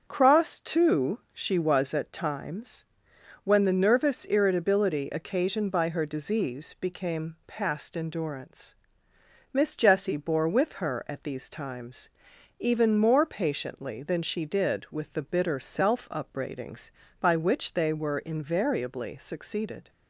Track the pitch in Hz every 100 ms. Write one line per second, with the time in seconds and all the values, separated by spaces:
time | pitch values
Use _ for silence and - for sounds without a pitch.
0 | _ - 262 311 320 - - 330 339 165
1 | 131 226 _ - - 185 156 135 139 151
2 | - - 156 143 139 180 247 - _ _
3 | _ _ - - - 208 196 185 196 254
4 | 294 - - 208 196 180 170 202 202 151
5 | 139 160 - 185 185 214 202 180 165 165
6 | 151 156 147 220 151 127 - - 185 180
7 | 185 160 160 160 - - 190 151 - 170
8 | 160 165 160 135 127 - - _ _ _
9 | _ _ _ _ _ 262 294 - 214 190
10 | - 151 165 160 160 208 311 - 160 123
11 | - 139 151 131 - - 139 123 120 -
12 | - _ _ - _ _ 240 233 226 214
13 | 214 262 320 - 170 143 131 - 135 113
14 | 143 175 165 - 151 196 165 104 - 156
15 | 151 160 139 180 175 139 - - 196 240
16 | - 160 - 135 127 - 117 - - _
17 | - _ 180 165 165 190 - - 160 156
18 | 151 143 - 156 147 170 262 175 123 127
19 | 110 - - 156 - 208 214 - - _